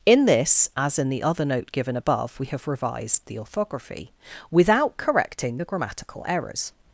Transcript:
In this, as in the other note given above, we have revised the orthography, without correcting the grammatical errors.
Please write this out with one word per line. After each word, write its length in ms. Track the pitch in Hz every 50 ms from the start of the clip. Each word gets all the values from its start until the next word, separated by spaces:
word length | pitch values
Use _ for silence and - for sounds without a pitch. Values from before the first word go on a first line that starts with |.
| _
In 200 | 202 233 277 277
this, 420 | 233 139 113 143 - - - - - _
as 220 | 131 139 147 -
in 120 | - 139 131
the 120 | 135 -
other 240 | - 151 170 - 151
note 260 | 143 131 123 - -
given 240 | - 139 123 135 123
above, 440 | 123 - - 135 113 117 117 - -
we 80 | 135
have 200 | - - 131 -
revised 600 | 156 139 - 135 120 120 117 113 107 - - _
the 100 | - 113
orthography, 760 | 110 107 - - 208 208 208 - 123 - - - - - - _ _ _ - - - - _
without 480 | 160 170 175 202 214 254 302 - -
correcting 640 | - - - 285 185 - - - - - 123 120
the 80 | 127 131
grammatical 600 | - 202 180 131 101 - - - - - - -
errors. 440 | - 180 170 - - - - - - _ _ _ _